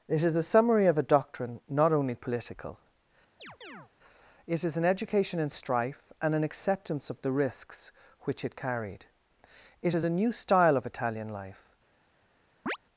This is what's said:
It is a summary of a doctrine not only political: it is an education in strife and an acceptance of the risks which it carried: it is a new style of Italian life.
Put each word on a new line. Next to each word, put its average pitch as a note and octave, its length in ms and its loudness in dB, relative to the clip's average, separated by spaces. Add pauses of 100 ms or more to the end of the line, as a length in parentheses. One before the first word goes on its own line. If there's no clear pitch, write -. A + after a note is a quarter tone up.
It D3+ 160 2
is E3 120 2
a E3 80 2
summary A3 440 6
of D#3 100 6
a D3 60 0
doctrine B2+ 640 0
not D3+ 240 4
only C#3 220 2
political: - 640 -6 (1700)
it E3 160 -4
is E3 140 -2
an E3 80 0
education F#3+ 540 0
in D3 120 0
strife B2+ 720 -4
and D#3 140 0
an D#3 100 2
acceptance - 680 -2
of - 100 -8
the C3 120 -2
risks - 580 -4 (300)
which - 240 -6
it A#2+ 100 -6
carried: A2+ 520 -6 (760)
it F3 140 0
is E3 120 0
a E3+ 60 0
new G3+ 220 0
style F3 440 4
of B2 100 -2
Italian A2 420 -6
life. G2 460 -14 (1200)